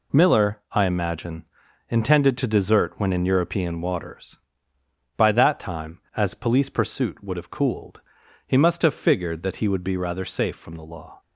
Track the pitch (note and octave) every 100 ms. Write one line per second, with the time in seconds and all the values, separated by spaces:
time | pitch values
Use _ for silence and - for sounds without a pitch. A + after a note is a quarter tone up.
0 | _ C#3+ F3+ A#2+ G#2 G#2+ _ G#2+ F#2+ F2+
1 | E2+ E2+ F2 E2 - _ _ _ _ A#2
2 | A#2 D3+ C#3 B2+ A2 G#2+ G2 G#2+ F2 -
3 | G2 F2+ F2+ F#2+ F2 G2+ F2+ E2 F2 F2+
4 | E2 - - - _ _ _ _ _ _
5 | _ - A2 G#2+ C3+ - - E2 D#2+ E2
6 | _ - G2+ - A#2+ B2+ C#3 - G#2+ -
7 | A2+ - G2+ F2+ - - C#3 E2+ E2+ -
8 | _ _ _ _ _ C3 E3 - D#3+ -
9 | - A2+ F2 E2 F#2 - G#2 F#2+ F#2 F#2
10 | F2 F2 F#2 - G#2 - - E2 D#2+ D#2+
11 | E2 - _